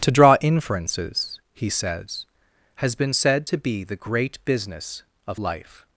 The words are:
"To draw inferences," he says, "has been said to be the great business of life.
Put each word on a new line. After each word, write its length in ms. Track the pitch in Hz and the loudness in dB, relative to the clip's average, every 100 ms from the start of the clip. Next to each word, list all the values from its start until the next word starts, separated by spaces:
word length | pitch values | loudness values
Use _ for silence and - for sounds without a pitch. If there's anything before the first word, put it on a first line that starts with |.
"To 100 | - | 4
draw 260 | 131 143 135 | 8 8 8
inferences," 960 | 151 160 - 98 87 - 85 - - - _ | 4 0 0 -4 -4 -6 -6 -6 -8 -14 _
he 160 | - 107 | -6 -4
says, 560 | - 95 87 98 - - _ _ _ _ - | -2 -4 -6 -10 -14 -14 _ _ _ _ -4
"has 180 | 131 | -4
been 180 | 117 135 | -2 -2
said 360 | 131 143 139 151 | 2 2 0 -2
to 120 | 151 | -4
be 240 | 131 104 | -2 -4
the 140 | 92 101 | -6 -10
great 440 | - 117 131 - | -4 -2 -2 -6
business 600 | - 127 101 80 - - _ _ - | -2 -2 -4 -12 -14 -16 _ _ -10
of 140 | 101 | -6
life. 480 | 98 82 - - _ | -4 -6 -12 -20 _